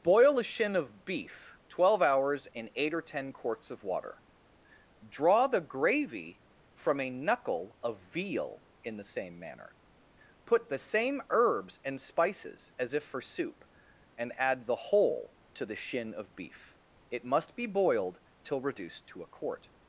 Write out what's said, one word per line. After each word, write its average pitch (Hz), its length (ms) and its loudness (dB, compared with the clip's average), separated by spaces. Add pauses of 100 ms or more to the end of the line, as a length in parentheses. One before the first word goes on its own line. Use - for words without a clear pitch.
Boil 240 360 8
a 233 40 0
shin 208 320 -2
of 143 300 -2
beef - 600 -8
twelve 185 340 4
hours 139 540 4
in 113 200 -10
eight 147 160 0
or 165 120 -4
ten 135 280 -8
quarts - 380 -6
of 123 140 -12
water; 90 400 -6 (840)
draw 185 380 4
the 247 160 0
gravy 139 800 -2 (320)
from 143 260 0
a 131 120 -4
knuckle 127 720 -2
of 113 160 -4
veal 117 680 -6 (160)
in 110 140 -8
the 104 60 -10
same 92 340 -8
manner; 69 380 -14 (680)
put 233 260 2
the 135 100 -2
same 254 500 0
herbs 156 540 2
and 135 180 -6
spices - 760 -2
as 127 160 -2
if 147 80 -2
for - 180 -8
soup, - 420 -6 (520)
and 120 240 -6
add 131 260 0
the 120 220 -2
whole 98 480 2 (160)
to - 140 -6
the 104 100 -8
shin 113 380 -6
of 101 200 -12
beef. - 440 -16 (320)
It 120 160 -6
must 143 280 0
be 240 120 -4
boiled 143 560 2 (200)
till 139 200 -4
reduced 113 460 -6
to 90 140 -14
a 82 40 -10
quart. - 440 -8 (180)